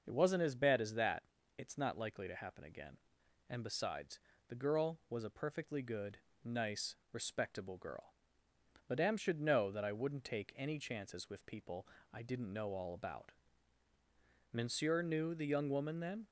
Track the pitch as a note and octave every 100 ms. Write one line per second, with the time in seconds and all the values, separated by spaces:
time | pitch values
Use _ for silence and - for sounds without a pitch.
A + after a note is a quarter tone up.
0 | - A#2 F#3 F#3 D#3+ B2 C#3+ B2 G#2+ A2
1 | A2 E2 _ _ _ - - - C3+ F2+
2 | A2 - F#2 F2+ F#2+ - D2+ - D2 -
3 | _ _ _ _ _ B2 G#2+ - G#2 D2
4 | D2 - _ _ _ A#2+ C#3+ D#3 D#3+ E3
5 | _ A#2+ G#2+ - D3+ - D3+ D3 B2 A2
6 | G2+ G2+ _ _ A#2+ A#2+ G#2+ G#2 - -
7 | _ A#2 - - A2+ - G2 F#2 D#2+ B1
8 | - _ _ _ _ _ _ - - B2+
9 | F3+ A3 - D#3 D3+ C3+ G2 G#2 G#2 G#2
10 | C#3 C#3+ - A2+ G2 - C#3 D#3 - A2+
11 | G2 F2+ - G2+ - A2 - F2+ - -
12 | - A2 A#2 B2+ A2 G#2 G#2 F#2+ F2+ F2
13 | F#2 C2+ - - _ _ _ _ _ _
14 | _ _ _ _ _ A#2 A#2+ - D3+ E3
15 | F3 D#3 D#3+ E3 D3 C#3+ D3 C#3 D3+ E3
16 | E3+ G#3 A3